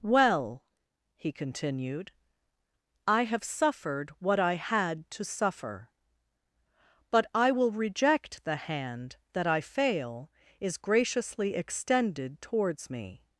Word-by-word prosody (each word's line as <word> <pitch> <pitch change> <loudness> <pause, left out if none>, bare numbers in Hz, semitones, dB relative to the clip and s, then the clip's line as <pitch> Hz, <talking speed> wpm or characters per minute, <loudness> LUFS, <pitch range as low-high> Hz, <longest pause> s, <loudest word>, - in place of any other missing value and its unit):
Well," 215 - +4 0.5
he 160 - -5
continued, 140 +3 -5 0.9
"I 220 +3 +5
have 230 -2 -2
suffered 155 - -1
what 200 +2 +2
I 175 -1 +4
had 170 -4 -1
to 210 - -7
suffer; 115 - -3 1.2
but 225 -1 +5
I 240 +3 +6
will 250 -3 +3
reject 225 +8 +1
the 155 -1 -1
hand 130 -5 -7 0.2
that 180 -2 -1
I 160 -1 +4
fail 155 - -2 0.3
is 190 -4 -3
graciously 220 -2 +1
extended 175 - -1
towards 190 - -2
me. 110 -7 -11
180 Hz, 110 wpm, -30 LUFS, 145-225 Hz, 1.2 s, I